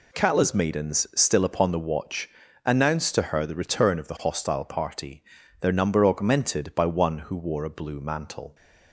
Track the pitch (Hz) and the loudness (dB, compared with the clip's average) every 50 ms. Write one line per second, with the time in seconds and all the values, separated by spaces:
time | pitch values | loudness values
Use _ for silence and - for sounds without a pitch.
0 | _ _ _ - 202 190 151 135 - - - 101 87 80 76 76 76 76 73 - | _ _ _ 0 0 2 4 4 2 2 2 0 0 0 -2 -4 -6 -2 -2 -4
1 | - - - - - - - 101 92 90 - - 95 92 87 82 80 80 78 73 | -4 -2 0 0 2 4 4 4 4 2 2 2 2 2 2 -2 -2 -2 -4 -4
2 | - - - - - _ _ - - _ _ _ _ 120 123 131 135 143 160 165 | -4 -6 -10 -10 -10 _ _ -20 -20 _ _ _ _ 0 2 4 4 4 2 2
3 | - - - - 92 - - 78 78 76 80 82 90 - - - 123 101 90 82 | 0 0 0 0 0 0 -2 -2 -2 -2 -4 -6 -4 -4 2 2 4 2 2 0
4 | 76 - 80 - - 82 - - - - 76 67 71 _ - 85 80 76 - - | -6 -10 -12 -4 -4 -4 -4 -2 -2 -2 -4 -4 -4 _ -4 -4 -4 -4 -8 -12
5 | - 69 71 73 _ - - - - _ _ - - 92 92 92 95 101 98 104 | -12 -12 -16 -18 _ -20 -20 -20 -20 _ _ -2 -2 0 2 2 0 2 4 6
6 | 104 98 90 - 98 104 135 143 127 - - 76 71 - _ - 85 85 82 87 | 6 6 4 4 2 2 2 2 0 -2 -4 -4 -6 -2 _ 0 0 0 2 2
7 | 87 82 80 80 76 - 95 90 82 85 78 73 76 78 - - 80 73 73 71 | 0 0 0 -6 -8 -8 -8 -6 -4 -4 -4 -4 -4 -6 -8 -8 -10 -8 -8 -8
8 | 69 76 78 78 76 - - - 65 - _ _ _ _ _ _ _ _ | -6 -6 -8 -8 -8 -12 -12 -14 -14 -14 _ _ _ _ _ _ _ _